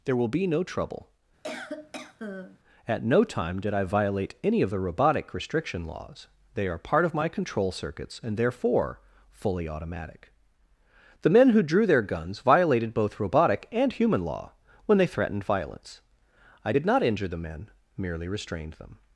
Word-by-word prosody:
"There 135 - 0
will 120 -1 +1
be 175 - -1
no 160 0 +1
trouble. 185 - -7 1.8
At 115 -2 -2
no 165 - +5
time 95 - -4
did 105 +1 -3
I 100 -1 0
violate 100 0 -1
any 205 +3 +2
of - - 0
the 100 - -3
Robotic 90 -2 +1
Restriction 90 -3 -4
Laws, 80 - -14 0.3
they 100 - -2
are 85 -2 -5
part 150 - +2
of 170 - -1
my 155 +1 -1
control 140 - -3
circuits - - -10
and 110 -1 -6
therefore 125 +1 0 0.3
fully 85 -3 -4
automatic. 80 +1 -11 0.9
The - - +4
men 255 +3 +9
who 220 -1 +6
drew 185 +9 +3
their 125 - +5
guns 95 +1 -7
violated 115 -8 +4
both 105 -1 -2
robotic 100 0 +2
and 250 +2 +1
human 230 -2 +1
law - - -8 0.3
when 210 -2 +6
they 185 -2 +5
threatened 100 -9 -3
violence. - - -5 0.6
I - - -1
did 140 +7 +1
not 265 +5 +4
injure 100 -4 0
the 90 - -8
men 80 -2 -11 0.3
merely 85 -2 -6
restrained 85 -6 -8
them." - - -21
105 Hz, 165 wpm, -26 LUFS, -, 1.8 s, men